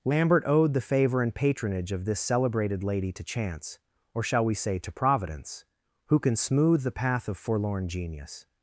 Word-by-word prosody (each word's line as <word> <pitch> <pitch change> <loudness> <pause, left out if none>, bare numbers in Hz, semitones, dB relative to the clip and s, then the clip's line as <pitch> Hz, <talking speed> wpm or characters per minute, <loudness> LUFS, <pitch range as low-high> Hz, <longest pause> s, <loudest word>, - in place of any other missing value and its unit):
Lambert 160 +4 +4
owed 150 +1 +4
the 135 - +1
favor 135 0 +2
and 115 -3 -1
patronage 105 -8 -1
of 95 -1 -4
this 105 -3 -1
celebrated 115 -6 0
lady 100 -2 -2
to - - -12
chance, 95 -10 -6 0.3
or 115 - -3
shall 115 +1 +2
we 110 -1 0
say 100 -2 -2
to - - -10
Providence, 95 - -1 0.4
who 150 - +5
can 135 -5 +1
smooth 145 +6 +3
the 130 - -2
path 125 -2 -2
of 105 -3 -5
forlorn 105 -3 -2
genius? 85 -4 -9
115 Hz, 180 wpm, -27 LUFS, 95-135 Hz, 0.4 s, who